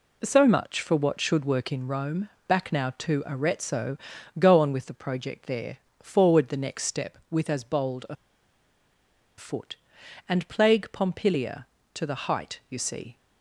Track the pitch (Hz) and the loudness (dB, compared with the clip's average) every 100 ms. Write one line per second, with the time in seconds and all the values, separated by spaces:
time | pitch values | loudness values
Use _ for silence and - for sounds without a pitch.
0 | _ _ 220 269 277 185 - - - 156 | _ _ 2 6 6 4 0 -10 -2 0
1 | 143 - - 160 139 127 - 135 127 135 | 0 -2 -2 -2 0 -2 -2 -6 -6 -6
2 | 139 170 202 _ - 185 - 147 131 - | -4 -6 -8 _ -2 -2 0 -4 -4 -6
3 | - 147 - 131 151 - - 131 123 139 | -4 -4 -4 -4 -4 -4 -6 -6 -6 -8
4 | - - - - 185 175 147 131 - 131 | -14 -18 -14 2 6 8 6 -2 -6 -12
5 | - 131 135 - - 123 - - _ _ | -8 -8 -8 -12 -8 -8 -8 -14 _ _
6 | - - 185 165 131 139 135 - - - | 0 4 6 6 4 -4 -6 -6 -6 -6
7 | - _ _ 160 156 143 113 151 135 127 | -8 _ _ -4 -2 -4 -2 -2 -2 -6
8 | - 143 _ _ _ _ _ _ _ _ | -12 -16 _ _ _ _ _ _ _ _
9 | _ _ _ _ - 127 - - _ _ | _ _ _ _ -10 -10 -10 -20 _ _
10 | - - - 180 - - 214 220 - - | -20 -20 -4 -4 -2 2 4 4 0 -4
11 | 185 - 214 156 117 - - _ _ - | -4 0 0 0 -4 -8 -16 _ _ -8
12 | 147 131 - 131 76 - _ 123 - - | -6 -6 -4 -4 -4 -16 _ -8 -8 -8
13 | - _ _ _ | -12 _ _ _